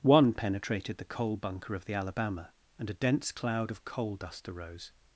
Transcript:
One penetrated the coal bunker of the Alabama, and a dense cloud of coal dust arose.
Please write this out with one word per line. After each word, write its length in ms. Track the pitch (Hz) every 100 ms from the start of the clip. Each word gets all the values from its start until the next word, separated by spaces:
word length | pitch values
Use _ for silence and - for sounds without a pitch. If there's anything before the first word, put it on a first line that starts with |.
One 320 | 135 151 127
penetrated 640 | 110 107 98 - 104 - 107
the 80 |
coal 320 | 92 - 113 107
bunker 380 | 98 95 -
of 100 | 98
the 80 | -
Alabama, 560 | 101 95 117 110 92 82 _ _ -
and 100 | 110
a 60 |
dense 360 | 90 127 143 -
cloud 380 | - 120 113 110
of 160 | 107
coal 300 | - - 110
dust 340 | 98 85 - -
arose. 420 | 87 85 85 - _ _